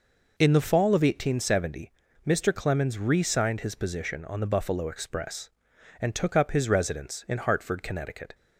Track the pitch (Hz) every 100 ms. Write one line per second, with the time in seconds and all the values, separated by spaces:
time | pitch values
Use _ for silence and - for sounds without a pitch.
0 | _ _ _ _ 151 151 - 165 208 196
1 | 151 - 139 127 - 101 85 73 85 _
2 | _ _ - 165 - 185 147 139 135 107
3 | 107 170 170 131 113 113 110 - 98 87
4 | 82 76 80 104 104 101 - 90 80 -
5 | - 85 - - - _ _ _ - -
6 | 120 - 175 160 147 147 120 98 85 73
7 | 69 - - 123 - 101 - 92 - 92
8 | 73 - - - _